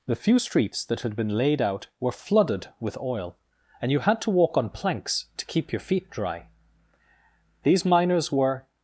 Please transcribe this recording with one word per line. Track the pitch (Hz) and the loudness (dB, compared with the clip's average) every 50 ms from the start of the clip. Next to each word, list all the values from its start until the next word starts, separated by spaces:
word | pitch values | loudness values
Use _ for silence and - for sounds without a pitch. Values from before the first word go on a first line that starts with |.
| _ | _
The | - - | -4 -4
few | - - 208 240 247 | 0 2 4 4 4
streets | - - - 165 113 95 - - - | 2 0 0 0 0 0 -2 -8 -4
that | - 127 - | -4 -4 -2
had | - 117 104 | -2 -4 -2
been | 110 110 107 104 | -2 -2 0 0
laid | 110 131 147 151 143 | 0 2 2 2 2
out | 120 101 98 98 - _ _ _ | 0 -2 -2 -4 -8 _ _ _
were | 127 127 | -4 -4
flooded | - - - - 196 220 196 120 104 92 - - _ _ | -4 -4 -4 2 4 4 4 4 0 -4 -6 -12 _ _
with | 117 107 - - | -6 -6 -6 -4
oil, | - 127 123 107 90 87 - _ _ _ _ _ _ _ _ _ | -6 -4 -4 -4 -6 -8 -10 _ _ _ _ _ _ _ _ _
and | - 127 | -2 0
you | 139 139 | 0 2
had | - 202 226 226 | 2 2 0 2
to | - 226 | 0 0
walk | 190 180 170 160 - | 4 4 2 4 2
on | 151 120 107 | -2 -2 -2
planks | - - - 196 151 98 - - - - - _ _ | -8 -4 -4 -2 -2 -2 -6 -6 -6 -6 -8 _ _
to | - - | -14 -14
keep | - - 170 151 - | -2 -2 -2 -2 -2
your | - 104 | -6 -6
feet | - - 185 185 - - | -2 -2 -2 -2 -2 -6
dry. | - - 101 90 82 85 - - _ _ _ _ _ _ _ _ _ _ _ _ _ _ _ _ _ _ _ _ _ _ _ | -8 -4 -4 -4 -4 -6 -12 -18 _ _ _ _ _ _ _ _ _ _ _ _ _ _ _ _ _ _ _ _ _ _ _
These | 143 180 185 - | 2 2 4 4
miners | 180 175 175 175 180 180 170 147 - | 4 4 4 4 4 2 0 0 0
were | 147 135 131 131 135 123 - _ _ _ | 0 2 2 2 0 -4 -10 _ _ _